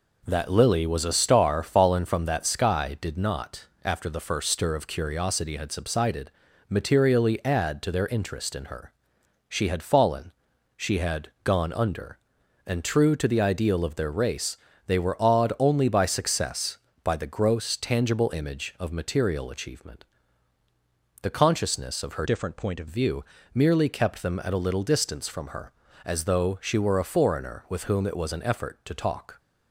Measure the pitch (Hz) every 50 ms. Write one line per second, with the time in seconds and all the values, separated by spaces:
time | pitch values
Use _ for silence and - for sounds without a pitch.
0 | _ _ _ _ _ 92 87 85 82 - 92 104 127 127 92 82 82 80 82 82
1 | 80 85 - - - - 131 113 90 78 73 80 82 - - 101 95 90 90 90
2 | 87 - - 87 82 80 80 76 - - - - 123 113 92 76 71 67 69 -
3 | - 85 76 90 98 107 95 69 60 - - - - _ _ _ _ 95 85 -
4 | - 87 76 80 - - 85 73 - - - - - 82 78 78 - - - -
5 | 80 76 73 80 87 95 - - 85 78 76 73 78 73 - - 80 - - 117
6 | 120 117 - 69 69 - _ _ _ _ _ _ _ _ 98 101 - - 139 139
7 | 135 135 127 120 117 113 113 - - 131 143 123 87 76 76 73 - 98 82 90
8 | 101 - 123 110 92 - - - - - - 71 67 - 64 60 - - _ _
9 | _ _ _ _ _ _ _ _ _ _ - - 110 87 85 85 - - - 139
10 | 123 92 69 67 73 90 _ _ _ _ _ _ _ _ _ - - - 107 87
11 | 85 85 80 78 76 - _ _ _ - 98 90 82 82 - - 117 104 82 -
12 | - - - _ _ _ _ _ _ _ _ _ _ - 92 85 - - - 147
13 | 151 151 151 143 - 117 117 113 104 101 95 87 110 107 95 87 85 80 - -
14 | 78 76 76 92 123 113 73 73 - - - _ _ _ _ _ _ - 92 92
15 | 87 92 98 - 113 113 117 117 117 113 113 - 131 143 147 143 135 123 107 101
16 | 92 90 - - - - - - 80 67 - - - - - _ _ _ _ _
17 | _ 80 80 76 76 71 - - 107 107 117 113 - - - - - - 123 120
18 | 123 113 117 110 117 110 - 80 76 71 69 69 - - - _ 92 82 82 80
19 | 78 - - 139 123 101 80 71 65 62 62 - - - 62 - _ - - -
20 | - _ _ _ _ _ _ _ _ _ _ _ _ _ _ _ _ _ _ _
21 | _ _ _ - - 98 - - 147 160 165 - - - - - 65 64 - -
22 | - - - - 82 - 117 - - 90 - - - 101 87 - 82 78 82 113
23 | 131 107 69 69 - _ - - - _ _ 120 139 160 170 160 151 139 - -
24 | 120 104 - - - 92 90 92 - 92 95 95 90 92 90 95 101 147 151 -
25 | - - - 69 - - - - 78 69 - - - - _ _ _ _ _ -
26 | - - 87 82 82 98 92 90 90 92 98 98 - - - 107 101 104 98 95
27 | 92 - - 180 151 107 82 69 65 62 58 - - _ 92 87 - - 101 98
28 | 98 101 - 85 82 78 85 82 - 120 117 - - 69 - _ _ - - -
29 | - 101 - - - - - _ _ _ _ _ _ _